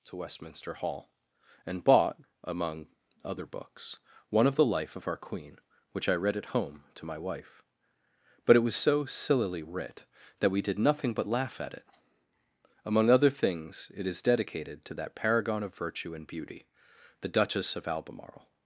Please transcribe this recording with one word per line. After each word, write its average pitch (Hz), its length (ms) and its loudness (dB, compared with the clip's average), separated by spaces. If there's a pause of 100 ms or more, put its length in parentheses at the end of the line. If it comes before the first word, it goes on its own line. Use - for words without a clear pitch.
To - 100 -14
Westminster 82 600 -10
Hall, 78 340 -6 (560)
and 92 180 -6
bought, 113 340 6 (260)
among, 82 440 -4 (360)
other 87 220 -6
books, - 540 -12 (300)
one 120 180 4
of 135 80 2
the 151 100 6
Life 80 300 -2
of 92 120 -6
our 85 100 -2
Queen, 76 420 -12 (320)
which - 180 -2
I 92 60 4
read 98 220 0
at 101 100 -6
home 73 380 -2 (100)
to - 100 -12
my 80 120 -8
wife; 80 440 -8 (840)
but 120 100 10
it 117 100 6
was 113 100 2
so 147 300 2
sillily 101 560 0
writ, 80 440 -8 (340)
that 101 100 4
we 98 140 2
did 98 160 -2
nothing 127 340 2
but 95 140 -2
laugh 123 340 -4
at 69 120 -8
it: - 120 -16 (1000)
among 110 280 4
other 131 180 8
things 85 640 -2
it 92 140 -4
is 90 160 -4
dedicated 90 600 -2
to - 100 -10
that 78 180 -8
paragon 110 480 0
of 98 140 -8
virtue 85 400 -8
and 78 100 -10
beauty, 82 400 -10 (540)
the 98 100 -6
Duchess 101 460 2
of - 120 -6
Albemarle. - 600 -8 (180)